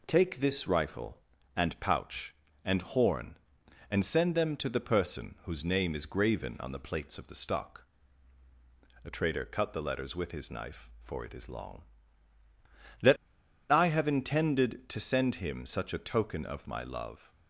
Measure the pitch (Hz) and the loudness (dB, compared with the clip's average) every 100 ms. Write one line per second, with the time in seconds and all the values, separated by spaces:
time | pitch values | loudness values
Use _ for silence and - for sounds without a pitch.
0 | - 165 180 135 139 - - 85 76 - | 4 4 4 2 0 0 2 2 2 -4
1 | 57 - _ _ _ - 87 - - 73 | -10 -12 _ _ _ 0 0 0 0 0
2 | 50 - - _ _ _ - 95 - 131 | 0 -10 -10 _ _ _ 0 0 0 2
3 | 113 69 58 - _ _ _ - - 101 | 4 2 -6 -16 _ _ _ -20 -2 2
4 | - 160 175 165 156 147 139 120 - 110 | 4 4 4 2 0 0 -2 -2 4 2
5 | 87 - 52 - - 80 82 95 92 76 | 4 -4 -8 -12 -6 -4 0 2 2 0
6 | 73 95 107 107 64 57 62 67 - 80 | -4 2 2 2 -4 -8 -8 -8 -4 -6
7 | 71 - 76 - - 92 - - _ _ | -4 -12 -10 -10 -4 -4 -4 -20 _ _
8 | _ _ - - - - - _ _ - | _ _ -20 -20 -20 -20 -20 _ _ -18
9 | - - 85 69 65 - 104 82 73 65 | -14 -2 -2 -2 -4 -2 -2 -2 -4 -4
10 | 69 82 85 78 65 60 60 - - - | -6 -6 -6 -6 -8 -8 -10 -12 -20 -20
11 | - 67 57 62 64 60 50 - - _ | -10 -8 -8 -12 -12 -12 -12 -16 -20 _
12 | _ _ _ _ _ _ - - - - | _ _ _ _ _ _ -20 -20 -20 4
13 | 117 147 _ _ _ _ - 147 175 156 | 6 6 _ _ _ _ 2 4 6 4
14 | 147 143 131 151 160 135 127 - - 110 | 2 0 2 2 2 4 2 0 -8 -4
15 | - 131 131 101 87 64 62 - - 82 | 0 2 2 0 -4 -4 -4 -4 -4 -6
16 | - 117 104 82 60 73 - 57 62 62 | 0 -2 0 -6 -6 -10 -8 -8 -6 -8
17 | 57 55 - _ | -8 -12 -20 _